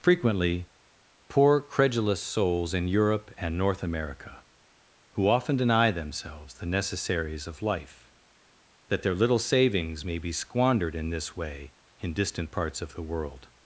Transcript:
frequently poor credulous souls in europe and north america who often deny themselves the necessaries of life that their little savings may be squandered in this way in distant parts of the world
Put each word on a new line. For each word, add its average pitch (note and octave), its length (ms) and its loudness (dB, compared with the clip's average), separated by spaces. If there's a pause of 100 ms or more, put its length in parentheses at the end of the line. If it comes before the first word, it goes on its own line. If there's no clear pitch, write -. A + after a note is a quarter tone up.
frequently F#2 640 2 (600)
poor C#3+ 340 6
credulous A#2 580 2
souls F2 540 0
in F2+ 140 0
europe G#2+ 500 2
and E2 180 -4
north F#2+ 280 0
america D#2+ 600 -8 (680)
who G2 160 2
often A#2+ 280 2
deny A#2 360 4
themselves D2+ 640 -8
the - 100 -10
necessaries E2+ 800 -2
of D#2+ 160 -12
life F#2+ 500 -6 (760)
that G2 160 -2
their F#2+ 100 2
little A#2 240 4
savings G2 680 2
may E2+ 140 -4
be E2 140 -6
squandered A2 640 0
in D#2+ 160 -4
this D#2+ 260 -6
way D2 360 -8 (260)
in E2+ 140 -4
distant F2 360 -2
parts E2 320 -4
of E2 140 -10
the E2+ 80 -8
world D#2 460 -8 (160)